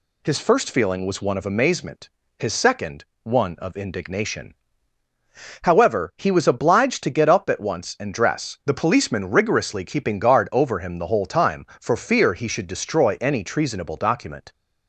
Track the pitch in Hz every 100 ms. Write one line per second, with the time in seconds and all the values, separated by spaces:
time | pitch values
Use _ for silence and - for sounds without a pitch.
0 | _ _ - 143 - 262 - 143 101 92
1 | 95 98 101 98 98 101 147 175 80 -
2 | - _ _ _ 120 - 240 254 85 71
3 | - _ 113 123 95 85 95 98 101 90
4 | 85 95 110 - 52 _ _ _ _ _
5 | _ _ _ - - - 185 170 233 104
6 | 80 _ 196 180 156 123 147 202 269 -
7 | 160 147 151 190 - - 101 87 - -
8 | 101 95 113 - - - - 139 165 269
9 | - 110 92 139 220 135 - 101 90 151
10 | 123 101 117 127 98 120 143 95 92 87
11 | 85 110 92 160 139 73 - - - 120
12 | - 233 139 92 117 - 90 92 - 160
13 | 120 95 123 135 87 - 151 101 82 80
14 | 104 120 82 71 - _ _ _